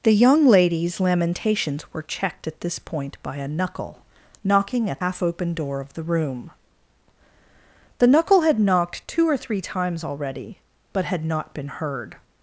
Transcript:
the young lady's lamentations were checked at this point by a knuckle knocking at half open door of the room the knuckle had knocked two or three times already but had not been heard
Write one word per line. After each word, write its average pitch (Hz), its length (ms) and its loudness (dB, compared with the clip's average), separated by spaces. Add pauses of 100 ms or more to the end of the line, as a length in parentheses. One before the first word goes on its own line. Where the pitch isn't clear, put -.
the 226 100 4
young 262 340 6
lady's 175 520 4
lamentations 175 920 -2
were 151 80 -6
checked - 460 -6
at - 140 -10
this - 180 -6
point 139 420 -8
by 139 140 -10
a 139 120 -6
knuckle 151 540 -6 (420)
knocking 202 460 0
at 139 140 -4
half 180 240 -4
open 170 300 -2
door 139 260 -4
of 139 140 -10
the 165 100 -8
room 160 480 -2 (1500)
the 247 80 6
knuckle 330 340 6
had 311 180 2
knocked 185 480 0
two 330 220 0
or 294 80 0
three 202 240 -4
times 175 420 -4
already 143 560 -8 (320)
but 185 140 -2
had 160 200 -4
not 160 280 -4
been 143 160 -10
heard 135 480 -8 (260)